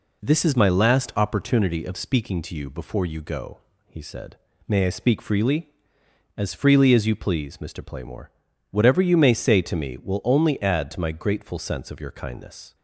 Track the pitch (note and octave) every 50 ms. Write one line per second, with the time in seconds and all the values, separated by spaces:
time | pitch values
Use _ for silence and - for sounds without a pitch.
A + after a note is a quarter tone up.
0 | _ _ _ _ - A2 D#3 - - E3 C3 B2 G#2 F#2+ F2+ F#2 G#2+ A2+ B2+ C3+
1 | - - - A2 G#2+ - - G2+ - - B2+ A#2 G2+ F2+ E2 E2 B1 - F#2+ -
2 | - _ C3 B2 A2 - G2 E2+ D#2+ - E2+ D2+ C#2+ C2+ C#2 D#2+ E2 - - G#2
3 | F#2 E2+ D#2 D#2+ D2+ - D#2+ C#2 A#1+ - - _ _ _ _ _ _ _ _ E2
4 | C#2+ - - B1 G1+ - - _ _ _ _ _ _ - G#2+ G2 F#2+ F#2 - -
5 | _ B2+ A2 - - - G#2+ G2+ G#2+ B2+ D3 D#3+ - _ _ _ _ _ _ _
6 | _ _ _ _ _ _ _ - G#2 - - - - C#3 C#3 C3+ C#3 C3 B2 A#2
7 | G#2 A2 A2 - - G#2+ F2 D#2 D2 C#2+ - - D#2 D2 - - C#2+ - - C2
8 | B1+ B1+ B1 A#1 - - _ _ _ _ _ _ _ _ - G#2 G#2 A#2+ C3+ F3
9 | F#3+ F3 F3 E3 D3+ C3 A#2 - - - A2 F#2+ F2+ - G2 E2 D2 C2+ B1 -
10 | - F#2 F#2+ G2+ - A#2 C3 D3 D#3+ D#3+ C#3+ - G2+ G2 F2+ D#2+ D2 C#2 - -
11 | E2+ E2 D#2+ D#2+ - G#2+ G#2 G#2 - - F2 E2 - - E2 C2+ - - D#2 -
12 | D2+ C#2 _ - - C2+ A#1+ G#1 G1+ G1+ - - - - _ _